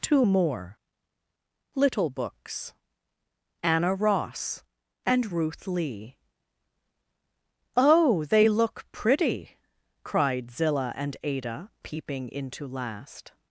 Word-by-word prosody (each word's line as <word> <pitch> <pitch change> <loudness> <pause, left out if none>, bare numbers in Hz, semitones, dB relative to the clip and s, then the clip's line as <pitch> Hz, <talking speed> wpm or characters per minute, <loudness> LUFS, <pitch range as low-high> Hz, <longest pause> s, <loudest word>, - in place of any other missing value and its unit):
Two 280 -4 +4
more 155 - +1 1.0
little 255 - +3
books 125 -6 -7 0.9
'Anna 170 +2 +3
Ross,' 210 +1 -1 0.4
and 250 -6 +2
'Ruth 165 +2 -3
Lee.'" 135 - -4 1.6
"Oh, 265 - +6
they 215 +7 +6
look 225 +1 0
pretty!" 270 +10 +1 0.5
cried 125 -4 0
Zillah 135 -2 0
and 145 0 -5
Ada, 135 - -5
peeping 140 -5 -7
into 140 +1 -7
last. 125 -5 -9
155 Hz, 90 wpm, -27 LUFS, 130-215 Hz, 1.6 s, Oh